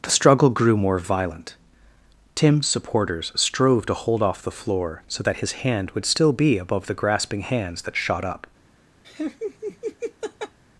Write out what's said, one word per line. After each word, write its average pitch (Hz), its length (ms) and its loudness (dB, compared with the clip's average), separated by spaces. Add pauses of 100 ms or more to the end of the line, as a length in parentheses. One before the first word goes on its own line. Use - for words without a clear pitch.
The - 60 -8
struggle 139 400 6
grew 117 260 4
more 95 240 2
violent. 90 560 -4 (760)
Tim's 147 340 4
supporters 90 680 -2
strove 131 500 2
to 104 80 -2
hold 113 300 0
off 95 180 0
the 92 100 -6
floor 90 560 -4
so - 140 -8
that 104 160 0
his - 160 -6 (120)
hand 104 280 -2
would 104 140 -6
still 156 260 2
be 131 260 2
above 95 280 -4
the 107 80 -6
grasping 104 480 -2
hands 92 400 -6
that - 140 -10
shot 90 280 -4
up. - 240 -8 (2250)